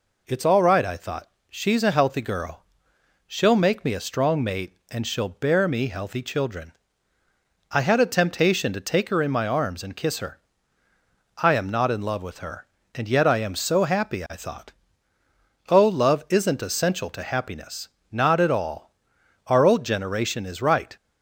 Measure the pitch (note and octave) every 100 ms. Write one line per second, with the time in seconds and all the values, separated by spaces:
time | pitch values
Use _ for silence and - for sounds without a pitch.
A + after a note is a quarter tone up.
0 | _ _ - B2+ D#3 G3 F3 F#3+ G2 F2+
1 | - E2 - _ _ - G3 A3+ A3 D3
2 | C3+ C#3 A2+ F#2+ E2 - _ _ _ _
3 | _ _ _ - G3+ A#3 F#3 A3 C#3+ F#2+
4 | - - C#3+ D#3+ A2+ F#2+ F#2 _ _ A#2
5 | A2+ - G2+ F#2 C#3 F3 F#3+ B2 B2 F#2+
6 | G2+ B2 B2 D3 C3+ F#2 D#2+ _ _ _
7 | _ _ _ _ _ _ _ C#3+ C#3 A#3
8 | B3 - F3 - E3+ F#3 B2 G2 - F3
9 | G#3+ F#3 D3 B2+ G#2+ C#3 A#2+ F2 G2 -
10 | D#3+ - F2+ - _ _ _ _ _ _
11 | _ _ _ - E3+ C3 F#2+ A2+ B2 A2
12 | G#2 G#2+ F2+ - E2+ - - _ _ -
13 | G#2+ C3 D#3 A#2 G#2+ F#2 - F3 D#3+ F#3+
14 | G#3 G2 E2 - - - - _ _ _
15 | _ _ _ _ _ _ - F#3 G#3+ E3+
16 | B2 D3 - G3 G3 C#3 G2 - E3+ F#3
17 | F2 - - B2+ - D#2+ - - - _
18 | _ A2 C#3+ E3 E3+ A#2 D#2+ D2+ _ _
19 | _ _ _ _ - B2+ D#3 A3+ A#2+ G#2
20 | F#2+ G#2 A#2 B2 F#2+ E2+ C3+ D#3 - -
21 | _ _